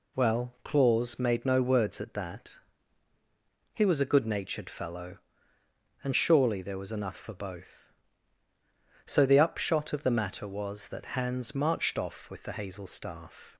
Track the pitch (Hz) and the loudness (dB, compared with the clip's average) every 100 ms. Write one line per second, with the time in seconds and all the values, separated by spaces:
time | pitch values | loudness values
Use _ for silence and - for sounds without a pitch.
0 | _ - 120 117 123 _ - 147 127 113 | _ 0 2 2 -4 _ -2 4 6 4
1 | 120 - 123 120 131 131 123 127 107 - | 0 -2 0 2 2 2 4 4 2 -2
2 | 110 107 87 101 - - _ _ _ _ | -6 -6 -6 -8 -14 -20 _ _ _ _
3 | _ _ _ _ _ _ _ - 208 147 | _ _ _ _ _ _ _ 0 2 4
4 | 135 143 110 104 95 - 95 - 85 87 | 4 4 4 -2 -2 -8 -10 -8 -6 -6
5 | 90 87 _ _ _ _ _ _ _ _ | -10 -12 _ _ _ _ _ _ _ _
6 | 139 131 - 156 127 101 92 95 98 107 | -2 -2 4 6 6 0 -4 -6 -4 -4
7 | 101 - - 95 98 90 - - _ _ | -4 -6 -12 -8 -8 -8 -14 -20 _ _
8 | _ _ _ _ _ _ _ _ _ _ | _ _ _ _ _ _ _ _ _ _
9 | - - 135 139 160 - - 156 - 147 | -2 2 6 6 6 0 -2 -2 -2 -2
10 | - 117 98 - 104 98 101 104 - 107 | 0 0 -2 -6 -8 -6 -6 -8 -10 -12
11 | - - 123 127 120 135 151 170 - - | -6 -4 -4 -4 -4 -2 0 0 -2 -2
12 | 90 - - 95 - 104 101 92 98 - | -6 -8 -14 -12 -8 -8 -8 -8 -10 -8
13 | 98 82 82 - - | -8 -10 -14 -18 -20